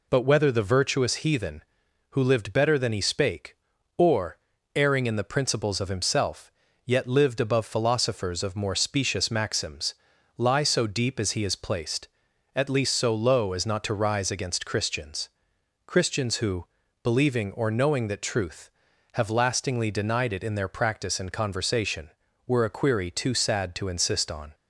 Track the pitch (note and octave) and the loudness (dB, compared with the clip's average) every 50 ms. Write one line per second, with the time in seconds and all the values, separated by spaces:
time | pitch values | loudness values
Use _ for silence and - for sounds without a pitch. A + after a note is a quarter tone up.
0 | _ _ - C3 A#2+ C3+ C#3+ D3+ D3+ C#3+ A#2 A#2 G#2 F#2+ B2 C3+ C#3 - - C#3 | _ _ 2 2 4 6 4 6 6 4 2 2 2 4 4 4 4 2 0 0
1 | B2+ A2+ - - - D#3+ D3+ B2 G2+ E2 D2+ D#2 _ _ _ _ _ _ _ _ | 0 0 -2 -2 0 -2 -2 0 -2 -6 -8 -10 _ _ _ _ _ _ _ _
2 | _ _ - C#3 C3 B2+ C3+ A#2+ G2+ - - C3+ C#3+ D#3 D#3 C3+ B2+ A#2 A2 G2+ | _ _ -2 0 4 4 4 2 2 0 2 2 4 4 4 2 2 0 0 0
3 | - - - - D3+ A#2 F2 D#2+ - - _ _ _ _ _ _ _ _ _ - | -2 -2 0 2 0 0 0 -4 -12 -20 _ _ _ _ _ _ _ _ _ 4
4 | F3 F3 C#3+ G#2 F2+ D#2+ - _ _ _ _ _ _ _ _ C#3+ C#3+ C#3+ C#3 C3 | 4 6 6 2 0 -4 -8 _ _ _ _ _ _ _ _ 2 4 4 4 2
5 | B2 A#2 A2 G#2 G2 _ - C#3+ C3+ - - A2+ A2 G#2 G2 - G2 F2+ G2 F2+ | 2 2 0 0 -2 _ -2 -2 0 0 -2 -2 -2 -2 -2 -2 -4 -4 -4 -2
6 | - - - D3 A#2 E2 D2 - - - _ _ _ _ _ _ _ - A#2+ B2+ | -2 0 0 0 0 0 -4 -10 -20 -20 _ _ _ _ _ _ _ 0 0 0
7 | - B2 B2 C#3 D3 C3 A#2 - B2 G#2+ A#2+ A2+ G#2+ - - A2+ A2 A#2 B2 A#2+ | 2 2 4 4 4 4 2 -2 0 2 2 0 0 0 -2 0 2 2 2 2
8 | - - G#2+ - - F2+ F2 F2 G2+ G2 F2+ G#2 G2+ G2 F#2 - - - - C#3+ | 0 -2 -2 -4 -4 -4 -4 -4 -4 -4 -4 -2 -2 -2 0 -2 -2 0 0 -2
9 | B2 - - G2 - - A#2 A2 A2 G#2 - - - D#2+ C#2+ D#2 - - - _ | -2 0 0 -2 -2 -2 0 -2 -2 -2 -4 -6 -6 -6 -10 -6 -6 -8 -8 _
10 | _ _ _ _ _ _ _ - A#2 B2 C3 D3 D3+ C#3+ - C#3 A#2+ G#2+ F#2+ A#2 | _ _ _ _ _ _ _ 0 2 2 2 2 2 2 2 2 0 0 0 0
11 | A#2+ B2 B2 - G#2+ - - A#2 G#2 F#2+ - - - - G#2+ F2 D#2 - - - | 0 0 0 -2 -2 -2 -2 -2 -2 -2 -4 -4 -4 -4 -4 -4 -4 -6 -8 -8
12 | - _ _ _ _ _ _ _ _ _ _ C3 C#3 C3+ C3 C#3 C3 - - - | -8 _ _ _ _ _ _ _ _ _ _ -2 -2 0 0 0 0 0 0 0
13 | - A#2+ A2+ A2 A2 B2 C3+ B2+ G#2+ F#2+ F#2 F2+ F2+ A2 G#2+ G#2+ - - A2 G2 | 0 0 0 2 4 4 4 4 2 0 -2 -4 -2 -2 -2 -2 -2 -4 -2 0
14 | G#2+ G#2 G#2+ G2+ F#2+ - G#2 F2+ G2 F2+ - - - - - A2+ - - - - | 0 0 0 0 -2 -2 -4 -4 -4 -4 -4 -6 -4 -2 -2 -2 -2 -2 -4 -6
15 | D2 D2 D#2 - - - _ _ _ _ _ _ _ _ _ _ _ - - F3+ | -8 -10 -8 -8 -8 -8 _ _ _ _ _ _ _ _ _ _ _ 0 2 2
16 | E3 - - D#3 C3 A#2 - - A2+ G#2 F#2 F2+ E2+ _ _ _ _ _ _ _ | 2 2 0 -2 -2 -2 -2 0 0 0 0 -2 -6 _ _ _ _ _ _ _
17 | _ A#2+ A#2 C3 D3 D3 A#2+ A#2+ G#2 G2 G2 - A2+ A2 A2 A#2 C3+ D3+ D3+ C3 | _ 2 4 4 4 4 2 0 -4 -4 -4 -2 -2 0 2 2 2 2 2 0
18 | A#2 G2+ G2+ - - - - B2+ F#2+ D#2+ - - - - _ _ _ _ _ _ | 0 -2 -4 -4 -6 -2 0 0 -2 -2 -6 -14 -20 -20 _ _ _ _ _ _
19 | _ _ - - A#2 G2 A2 A#2 A#2+ B2+ A#2+ - - C#3+ B2+ A#2+ A2+ G#2+ G2 G#2+ | _ _ -2 -2 -2 0 2 2 2 2 0 -2 -2 -2 -2 0 -2 -2 -2 -2
20 | G2+ G#2+ A#2 A#2+ B2+ A#2+ G2 F2+ - A2+ G#2 G#2 G2 F#2 - - B2 A2+ G2+ - | -2 0 0 0 0 -2 -4 -4 -4 -4 -2 -2 -4 -4 -2 0 0 0 0 -2
21 | - F#2 - - F#2+ F#2 - - A2 G2+ F#2 F#2+ F2+ - - A#2 G#2 - - E2 | -6 -6 -4 -4 -6 -6 -4 -2 -2 -2 -2 -4 -2 0 0 0 0 -2 -4 -8
22 | D#2 - _ _ _ _ _ _ _ - B2 A#2+ A#2 G#2 - - - C#3+ B2 G2+ | -10 -16 _ _ _ _ _ _ _ 0 2 2 2 0 0 0 2 2 2 2
23 | F2+ F2 - - - C3+ A#2+ - - - A2+ G2+ F#2+ F2+ F2 - G2+ F#2+ F2+ F2 | 0 -4 -4 -2 -2 0 0 0 0 0 0 0 -2 -4 -6 -6 -4 -4 -2 -2
24 | - - G#2 - - - E2+ D2+ D2 D2 - _ _ | 0 0 0 -2 -2 -4 -6 -10 -10 -14 -18 _ _